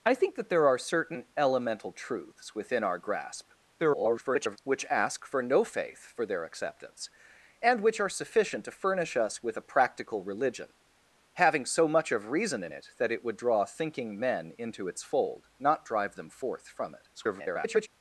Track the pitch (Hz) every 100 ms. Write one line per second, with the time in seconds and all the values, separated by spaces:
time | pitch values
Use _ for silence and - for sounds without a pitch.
0 | 226 262 381 - 208 175 147 127 - 170
1 | - 127 - - 139 131 120 107 92 -
2 | - 113 76 - - 110 98 123 101 90
3 | 104 90 71 - - _ _ _ 160 139
4 | 110 117 - 123 110 101 - 131 - 123
5 | 113 - - 135 123 156 226 - 76 -
6 | - - 107 92 82 - 82 - - -
7 | - _ - - - _ 233 247 214 220
8 | 196 - - 226 190 110 - - 190 190
9 | 165 127 107 - 117 110 - 139 123 -
10 | 120 107 92 101 131 - 78 _ _ _
11 | _ _ _ - 170 151 123 - 160 156
12 | - 113 104 156 220 123 85 71 - _
13 | 113 113 120 104 120 110 98 - 160 147
14 | 113 101 127 101 82 - 117 110 92 -
15 | - 143 101 - _ _ 139 156 - 110
16 | 101 - 80 - 127 - - - 98 -
17 | _ - 110 95 90 90 - 220 - _